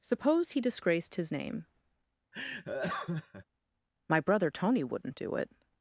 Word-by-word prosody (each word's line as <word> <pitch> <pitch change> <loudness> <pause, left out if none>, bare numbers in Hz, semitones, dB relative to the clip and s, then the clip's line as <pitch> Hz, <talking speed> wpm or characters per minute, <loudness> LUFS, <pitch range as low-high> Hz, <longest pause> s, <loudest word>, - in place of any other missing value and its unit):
"Suppose 300 +8 +3
he 280 - +1
disgraced 175 -9 +1
his 175 -4 -3
name?" 145 - -5 2.4
"My 160 0 +7
brother 185 -1 +4
Tony 225 - +2
wouldn't 125 - -5
do - - -5
it!" - - -2
190 Hz, 115 wpm, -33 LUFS, 165-250 Hz, 2.4 s, My